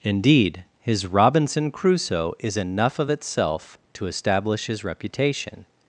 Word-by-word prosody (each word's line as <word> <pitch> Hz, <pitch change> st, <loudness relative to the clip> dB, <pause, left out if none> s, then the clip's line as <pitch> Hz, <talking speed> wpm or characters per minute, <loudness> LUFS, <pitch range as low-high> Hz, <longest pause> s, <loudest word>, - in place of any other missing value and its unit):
Indeed, 105 Hz, -, +4 dB, 0.2 s
his 105 Hz, -4 st, -1 dB
Robinson 150 Hz, -, +3 dB
Crusoe 175 Hz, -, 0 dB
is 110 Hz, -3 st, -4 dB
enough 105 Hz, +6 st, -1 dB
of 150 Hz, -1 st, 0 dB
itself 145 Hz, -, -3 dB, 0.2 s
to -, -, -8 dB
establish 105 Hz, +2 st, -1 dB
his 110 Hz, -2 st, -5 dB
reputation. 130 Hz, +8 st, -4 dB
110 Hz, 120 wpm, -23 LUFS, 100-145 Hz, 0.2 s, Indeed